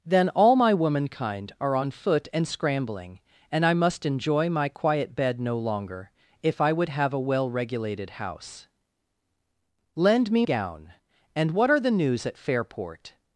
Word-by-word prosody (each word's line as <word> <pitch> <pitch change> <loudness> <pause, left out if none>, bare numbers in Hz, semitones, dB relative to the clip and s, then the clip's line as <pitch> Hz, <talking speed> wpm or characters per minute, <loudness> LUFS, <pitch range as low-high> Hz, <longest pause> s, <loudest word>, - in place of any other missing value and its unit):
"Then 185 +1 +4
all 220 +8 +7
my 235 -4 +5
womankind 140 - -2
are 140 -1 0
on 135 +1 -1
foot 150 +3 -1
and 160 +1 0
scrambling, 115 - -4 0.3
and 160 +2 +2
I 165 - +5
must 170 -1 +1
enjoy 150 +3 0
my 150 -4 0
quiet 150 +1 -2
bed 125 -4 -1
no 120 -1 -3
longer, 100 -4 -6 0.3
if 160 0 -1
I 150 0 +3
would 175 +1 -1
have 140 -2 -1
a 140 - -1
well 130 0 0
regulated 110 -5 -5
house - - -11 1.3
Lend 215 +7 +4
me 230 +1 +4
gown. 90 - -3 0.4
And 160 +1 +1
what 225 - +3
are 295 0 +6
the 255 -2 +1
news 140 - 0
at - - -6
Fairport?" - - -5
145 Hz, 160 wpm, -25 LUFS, 120-170 Hz, 1.3 s, all